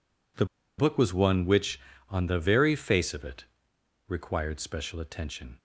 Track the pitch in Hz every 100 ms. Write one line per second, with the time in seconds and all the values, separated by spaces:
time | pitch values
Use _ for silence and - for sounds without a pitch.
0 | _ _ _ - 101 _ _ - 151 151
1 | 110 90 98 92 87 101 - - - -
2 | _ 95 90 90 82 113 151 147 - 92
3 | 85 - 71 - - _ _ _ _ _
4 | _ 85 - 87 78 76 - 80 - 82
5 | 80 - 78 - 65 60